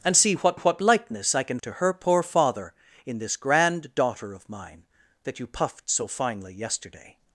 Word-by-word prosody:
and 180 +1 +5
see 200 +2 +8
what 180 0 0
what 175 +1 0
likeness 225 -2 +2
I 135 - +1
can 125 -1 -6
to - - -10
her 185 +1 0
poor 180 -1 +1
father 130 - 0 0.3
in 120 -3 -8
this 110 -2 -4
grand 160 0 +2
daughter 110 -4 -2
of 95 - -20
mine, 90 -6 -16 0.4
that - - -9
you - - -9
puffed - - -6
so - - +1
finely 105 -8 -6
yesterday. 110 +4 -8
140 Hz, 190 wpm, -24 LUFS, 110-180 Hz, 0.4 s, see